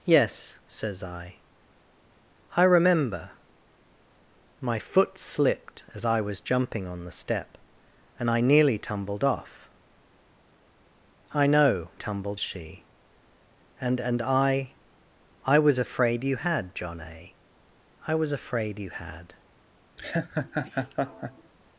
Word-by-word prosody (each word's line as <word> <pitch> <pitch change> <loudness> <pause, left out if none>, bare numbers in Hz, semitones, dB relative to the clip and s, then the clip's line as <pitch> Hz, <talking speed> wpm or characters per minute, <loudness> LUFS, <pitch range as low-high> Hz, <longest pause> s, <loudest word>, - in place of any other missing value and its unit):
"'Yes,' - - +3
says 100 -3 -6
I, 90 -1 -11 1.2
'I 175 - +7
remember. 175 - +4 1.3
My - - -2
foot - - +2
slipped - - 0
as - - -7
I 115 -1 +2
was 100 -2 -5
jumping 125 -6 -1
on 90 -1 -9
the 90 - -11
step, - - -4 0.6
and 120 -1 0
I 115 0 +2
nearly 140 -1 +6
tumbled 100 +1 -5
off.' 140 -2 -2 1.6
"'I 145 -1 +4
know,' 140 - +4
tumbled 100 0 -5
she. 80 -4 -7 0.9
'And 125 -1 0
and 120 -1 -1
I 135 0 +1 0.7
I 140 +3 +6
was 150 -3 +5
afraid 120 -1 +1
you 135 -1 0
had, 120 - -2
John 85 -1 -6
A. 80 +2 -14 0.7
I 155 - +1
was 160 -2 0
afraid 110 -7 -3
you 95 -3 -8
had. 85 +2 -12
120 Hz, 105 wpm, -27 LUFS, 95-135 Hz, 1.6 s, I